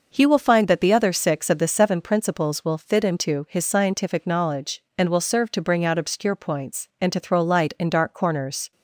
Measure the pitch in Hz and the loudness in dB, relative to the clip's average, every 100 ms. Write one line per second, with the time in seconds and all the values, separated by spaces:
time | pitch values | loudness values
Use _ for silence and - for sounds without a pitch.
0 | _ - 285 294 - 226 202 175 180 226 | _ 2 4 4 4 4 4 2 4 4
1 | 214 170 180 156 - 156 165 - 208 175 | 2 0 0 -2 0 0 0 2 2 2
2 | - 214 - - 151 151 160 160 - 214 | -2 -2 -2 -2 -4 -2 -4 -6 -2 0
3 | 202 175 - 143 151 180 - 196 196 196 | 0 -2 -2 -4 -4 -6 -2 0 0 -2
4 | 190 170 - 170 165 143 139 - _ - | -4 -4 -2 -2 -2 -4 -8 -12 _ -2
5 | 180 175 170 233 226 - 165 175 170 165 | 0 0 0 -2 -2 -4 -2 0 0 -2
6 | 156 - 202 196 - 143 135 - - _ | -4 -4 -4 -4 -6 -6 -6 -10 -14 _
7 | 185 180 - 175 170 180 156 - 170 165 | -2 -2 0 0 2 2 0 -2 0 0
8 | 160 - 180 151 135 - - _ | 0 -2 -2 -2 -6 -8 -10 _